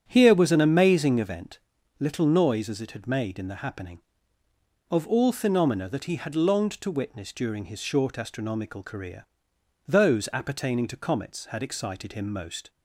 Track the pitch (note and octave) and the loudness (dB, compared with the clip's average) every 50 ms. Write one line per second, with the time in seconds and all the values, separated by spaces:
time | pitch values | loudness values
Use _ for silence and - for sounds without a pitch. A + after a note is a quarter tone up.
0 | _ _ - B3 B3 A#3 G#3+ F3 F3+ D3 E3+ D#3 D#3 D#3 D#3+ F3 F#3 F#3+ F#3 D#3+ | _ _ 6 8 10 10 10 8 6 4 6 4 6 6 6 6 6 6 4 4
1 | C#3+ C#3+ B2 A#2 G#2+ F#2+ F2 E2+ - - - _ _ _ _ _ _ _ _ _ | 4 2 2 2 0 -4 -6 -10 -12 -16 -20 _ _ _ _ _ _ _ _ _
2 | C3+ D3+ D3 - E3 D3 D#3 F3+ F3+ C#3+ A#2 G#2+ G#2+ A2+ G#2+ G2 A2+ - - A2 | -4 -4 0 2 2 4 4 4 4 2 2 0 -4 -6 -8 -8 -10 -12 -12 -12
3 | F#2+ A#2 C3 C3+ A#2+ F#2+ F#2 - F#2+ F#2+ G2 F#2 - C3+ - - - F2+ F2 E2+ | -6 -4 -4 -4 -4 -4 -6 -8 -8 -10 -10 -8 -10 -10 -10 -10 -14 -14 -14 -20
4 | _ _ _ _ _ _ _ _ _ _ _ _ _ _ _ _ _ _ F3 E3 | _ _ _ _ _ _ _ _ _ _ _ _ _ _ _ _ _ _ -2 -2
5 | D#3 - A3 A#3 B3 B3+ A#3+ - - G#3 F#3 F#3 E3+ C#3 A2+ F#2+ F#2 F#2+ B2 C3+ | 0 0 0 2 2 2 0 0 -2 0 2 4 2 2 2 0 -4 -6 -8 -8
6 | - - F3 C3+ - E3 C#3+ D#3+ D#3+ F#3 G3+ G#3 G#3 G#3 - - - G3+ F3 C#3 | -6 -6 -6 -6 -6 -4 -2 0 2 2 2 2 0 -2 -6 -6 -8 -6 -4 -4
7 | B2+ - _ A2 F#2+ - - - B2 A2+ G#2+ G#2 G2 F2+ A2 - - - - C#3+ | -6 -6 _ -14 -14 -14 -8 -6 -6 -4 -4 -6 -8 -10 -12 -10 -8 -2 0 0
8 | C3+ B2+ - - G#2+ - - - G#2+ A2 A2 A2 G#2+ - - G2+ F#2+ - - G2+ | 0 0 -4 -8 -10 -10 -8 -8 -6 -6 -4 -6 -6 -8 -10 -14 -12 -12 -12 -10
9 | F#2+ F2+ F2+ F#2+ - _ _ _ _ _ _ _ _ _ _ _ _ - C#3 G3+ | -10 -10 -12 -14 -18 _ _ _ _ _ _ _ _ _ _ _ _ 0 2 4
10 | G#3+ F3+ B2 G#2+ - - - C3 - - C3+ - - C3 B2 A#2+ A#2+ A2+ - - | 4 4 2 0 -2 -4 -6 -6 -6 -6 -6 -6 -4 -2 -2 -2 -2 -4 -6 -10
11 | - - D#3 G#2+ F#2 - - - - - - A2 C3 C3+ - - - G2+ F#2 - | -4 -4 -4 -4 -4 -8 -14 -16 -14 -10 -8 -8 -8 -8 -8 -8 -8 -8 -10 -10
12 | - - - A2 G2+ G2+ G#2 F#2+ E2 E2 - - - - _ _ | -12 -12 -10 -8 -8 -6 -6 -8 -8 -10 -12 -14 -16 -18 _ _